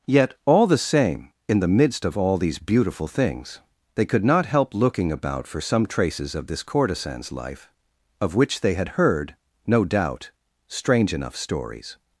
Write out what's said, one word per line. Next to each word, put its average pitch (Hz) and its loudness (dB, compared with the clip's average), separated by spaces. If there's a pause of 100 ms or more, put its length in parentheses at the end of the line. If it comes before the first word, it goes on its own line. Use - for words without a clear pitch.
Yet, 131 4 (120)
all 190 6
the 165 4
same, 87 0 (180)
in 107 2
the 90 2
midst 117 2
of 85 -2
all 95 0
these 82 -2
beautiful 101 0
things, 73 -4 (340)
they 110 0
could 104 0
not 156 2
help 139 0
looking 101 0
about 69 -6
for 80 -8
some 113 0
traces 78 -4
of 73 -8
this - -8
courtesan's 82 -4
life, 65 -12 (500)
of 87 -2
which 135 2
they 98 2
had 87 -4
heard, 85 0 (320)
no 113 4
doubt, 82 -2 (360)
strange 113 2
enough 67 -6
stories. 57 -8 (220)